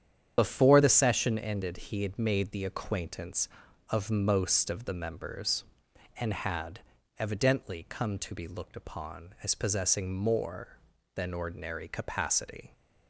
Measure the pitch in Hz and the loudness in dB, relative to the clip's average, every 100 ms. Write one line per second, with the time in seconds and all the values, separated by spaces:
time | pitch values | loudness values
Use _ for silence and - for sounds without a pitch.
0 | _ _ _ - 107 - 131 143 139 - | _ _ _ 0 0 6 8 10 8 6
1 | 127 117 127 110 107 101 92 90 - 104 | 4 2 0 -2 -2 -2 -4 -6 -6 -2
2 | 98 98 110 101 98 101 95 - - 98 | -2 0 2 2 0 -2 -4 -4 -2 -2
3 | 82 - 85 - - - - _ - 110 | -2 -6 -6 -4 -6 -8 -20 _ -2 -2
4 | 101 107 101 101 92 - - 87 120 90 | 0 0 4 4 4 0 0 -4 -4 -4
5 | 82 87 80 - - - - _ _ - | -6 -6 -8 -6 -2 -4 -6 _ _ -20
6 | - - 117 101 101 85 80 90 - _ | -20 -4 -4 -2 -2 -4 -6 -12 -20 _
7 | _ - 110 104 131 135 - 87 - - | _ -6 -4 2 4 4 -2 -10 -10 -4
8 | 110 98 - - 85 92 82 - - - | -2 -2 -6 -8 -8 -8 -10 -12 -10 -8
9 | 78 82 87 - 101 - 107 98 95 - | -8 -10 -16 -10 -6 -2 0 0 2 0
10 | 92 92 107 113 - 92 - - - _ | 0 0 2 2 0 -8 -12 -18 -20 _
11 | _ - 90 87 85 85 82 82 85 - | _ -6 -4 -4 -6 -6 -8 -8 -8 -8
12 | - - 80 - - - - - _ _ | -6 -4 0 0 -2 -14 -18 -20 _ _